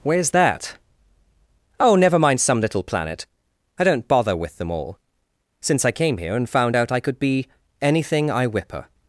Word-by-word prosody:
"Where's 160 +2 +1
that? 180 0 +1 1.0
Oh, 235 -5 +6
never 185 -2 +5
mind 145 -6 +3
some 130 -5 +3
little 105 -4 -2
planet. 80 -1 -6 0.5
I 180 - +1
don't 145 -11 +1
bother 120 -8 +2
with 85 0 -8
them 85 -1 -7
all, 85 - -8 0.6
since 140 -6 +1
I 125 - +3
came 160 -6 -1
here 85 +6 -6
and 120 -1 -3
found 120 -1 +1
out 120 +1 +1
I 125 - 0
could 135 0 -5
be 135 -2 -1 0.3
anything 150 +1 +1
I 125 -3 0
whipper." 105 -5 -7
130 Hz, 180 wpm, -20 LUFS, 115-155 Hz, 1.0 s, Oh